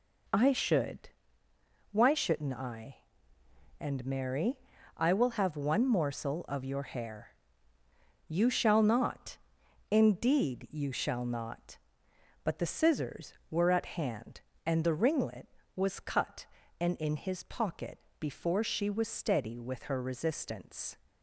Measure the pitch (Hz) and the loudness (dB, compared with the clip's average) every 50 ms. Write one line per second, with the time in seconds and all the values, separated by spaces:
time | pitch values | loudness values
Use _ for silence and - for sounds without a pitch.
0 | _ _ _ _ _ _ - 202 233 277 262 - - - 165 135 117 92 90 - | _ _ _ _ _ _ 4 6 6 6 6 4 2 4 4 4 4 0 -4 -12
1 | - - _ _ _ _ _ _ _ _ _ _ _ _ _ _ _ _ - 202 | -14 -20 _ _ _ _ _ _ _ _ _ _ _ _ _ _ _ _ 2 4
2 | 233 269 311 294 - - 160 - 151 139 127 - 131 123 117 113 113 131 - - | 6 6 4 2 2 0 0 0 0 -4 -4 -4 -6 -8 -8 -10 -12 -14 -16 -18
3 | _ _ _ _ _ - - _ _ - - - - - - - 151 147 139 127 | _ _ _ _ _ -20 -20 _ _ -20 -20 -20 -20 -20 -14 -8 -4 -4 -4 -4
4 | 120 131 135 135 131 127 131 139 170 233 285 - - _ - - - - _ - | -2 -2 -2 -2 -2 -2 -2 0 0 0 -2 -4 -14 _ -20 -20 -20 -20 _ 0
5 | 160 165 190 202 240 247 233 - 196 180 147 151 139 147 156 196 247 269 233 180 | 2 2 4 4 2 2 2 0 0 0 0 -2 0 2 2 2 4 4 2 2
6 | 151 143 139 - - 143 143 175 - - 143 139 131 131 135 139 139 - - 131 | 2 0 -2 -2 -2 -2 -2 -2 -4 -4 -6 -4 -4 -4 -4 -4 -4 -4 -6 -6
7 | 117 113 110 107 104 - _ _ _ _ _ _ _ - _ _ _ _ _ _ | -6 -6 -10 -12 -14 -18 _ _ _ _ _ _ _ -20 _ _ _ _ _ _
8 | _ - _ _ _ - 156 170 220 247 247 - - 220 208 220 214 208 226 254 | _ -20 _ _ _ -4 0 2 2 2 2 2 4 4 6 6 6 4 4 2
9 | 247 - - - - - - - - _ _ _ _ _ _ - - _ 208 220 | 2 0 -4 -6 -14 -16 -16 -16 -20 _ _ _ _ _ _ -20 -6 _ 4 6
10 | 220 214 196 - 220 247 294 294 190 135 123 113 - - - 156 143 139 127 - | 6 6 4 4 2 2 2 2 2 0 -2 -6 -12 -10 -4 -4 -2 -2 -2 -2
11 | - 151 127 123 123 123 117 117 113 113 117 - _ - - - _ _ _ _ | -2 -2 -2 -2 -2 -2 -2 -2 -4 -6 -8 -10 _ -20 -20 -20 _ _ _ _
12 | _ _ _ _ - - _ _ _ 160 151 - 175 - - - 311 330 302 185 | _ _ _ _ -20 -20 _ _ _ -4 -2 -2 -4 -4 0 2 2 4 4 2
13 | 135 117 - - - - - - _ _ 160 165 175 175 180 175 - - - - | -2 -6 -6 -10 -14 -14 -18 -20 _ _ 0 2 4 4 4 2 0 -2 -4 -2
14 | 151 127 113 101 - - - - _ _ _ - _ 170 165 165 151 170 156 156 | -2 -2 -4 -6 -10 -14 -18 -20 _ _ _ -8 _ 0 0 2 2 2 2 4
15 | 208 277 330 294 175 120 - - - _ - - _ _ _ 185 190 196 - - | 2 2 2 2 -2 -2 -6 -12 -16 _ -20 -20 _ _ _ -2 -2 -2 -2 -6
16 | - - - 202 - - - - - _ - - - - _ _ 175 175 180 - | -10 -2 -2 -2 -2 -2 -8 -18 -20 _ -20 -20 -20 -20 _ _ 0 0 0 0
17 | 156 151 151 143 - 190 185 - - _ - - 226 180 - - - - - _ | -2 -2 -2 -2 -4 -6 -6 -6 -8 _ -4 -2 -2 -4 -2 -8 -10 -10 -10 _
18 | _ _ _ _ - 147 - - - 175 175 202 226 - - - 202 208 196 214 | _ _ _ _ -6 -6 -6 -2 -2 0 0 0 0 -2 -2 -2 -2 -2 0 -2
19 | 220 - - - - - 196 151 117 113 117 120 117 123 131 - - - 139 131 | -4 -4 -6 -6 0 2 2 2 0 -2 -8 -8 -6 -6 -6 -6 -4 -4 -4 -2
20 | 123 131 127 - - 160 151 - - - 113 98 - - - - - - - _ | -2 -4 -6 -2 -2 -4 -4 -4 -8 -8 -8 -8 -8 -14 -14 -12 -12 -12 -14 _
21 | _ _ _ _ | _ _ _ _